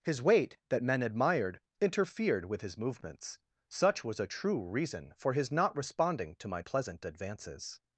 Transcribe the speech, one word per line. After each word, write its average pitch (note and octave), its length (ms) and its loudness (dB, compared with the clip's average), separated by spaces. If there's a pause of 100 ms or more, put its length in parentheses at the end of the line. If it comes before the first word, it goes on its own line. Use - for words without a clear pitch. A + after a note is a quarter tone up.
His C#3 180 -2
weight, E3 380 4 (120)
that A#2+ 140 2
men B2+ 200 2
admired, A#2 580 2 (220)
interfered F#3 640 2
with G2+ 160 -4
his F#2 160 -8
movements. G#2+ 640 -6 (300)
Such - 360 2
was A2 140 -4
a G2+ 80 0
true F#3 340 -2
reason F2+ 560 -4
for C3+ 160 0
his C3+ 180 0
not E3+ 240 2
responding C#3 600 -2
to - 100 -12
my F2+ 160 -4
pleasant G2 440 -4
advances. F2+ 760 -8 (180)